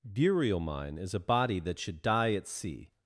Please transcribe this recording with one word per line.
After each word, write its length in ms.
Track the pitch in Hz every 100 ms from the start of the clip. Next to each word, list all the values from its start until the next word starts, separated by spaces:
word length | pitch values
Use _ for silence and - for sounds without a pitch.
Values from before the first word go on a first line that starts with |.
BURIAL 560 | 120 101 170 185 127 90
Mine 380 | 82 71 71 76
is 160 | 92
a 60 | 101
body 400 | 90 120 123 92
that 180 | 85 85
should 240 | - 80
die 320 | 113 113 113
at 140 | 101 -
sea! 440 | - 98 62 - _